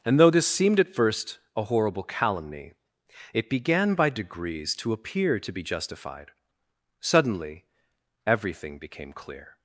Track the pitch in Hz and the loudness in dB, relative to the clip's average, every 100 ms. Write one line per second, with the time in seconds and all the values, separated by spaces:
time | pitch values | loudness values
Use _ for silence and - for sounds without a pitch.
0 | 113 139 165 165 - - 196 202 180 - | 4 8 8 8 0 2 4 4 2 2
1 | 110 104 - - _ - 104 117 107 95 | 2 2 -10 -16 _ -6 0 2 2 -2
2 | - - 117 92 76 73 71 _ _ _ | -10 -2 -2 -2 -8 -12 -16 _ _ _
3 | _ - - 117 - 131 131 170 202 180 | _ -20 -4 -4 -2 -4 0 0 2 2
4 | 151 120 92 85 85 80 76 - 117 110 | 0 0 -8 -8 -6 -6 -8 -6 -4 -6
5 | - 196 190 110 - 90 80 82 - 78 | -6 -2 0 -2 -4 -10 -6 -6 -8 -10
6 | 69 67 73 _ _ _ _ _ _ _ | -12 -14 -18 _ _ _ _ _ _ _
7 | - 170 139 95 78 80 _ _ _ _ | 2 2 2 -4 -6 -12 _ _ _ _
8 | _ _ - 113 101 80 76 73 78 - | _ _ 0 0 0 -8 -12 -14 -16 -14
9 | 71 71 - 69 67 _ | -14 -14 -16 -16 -18 _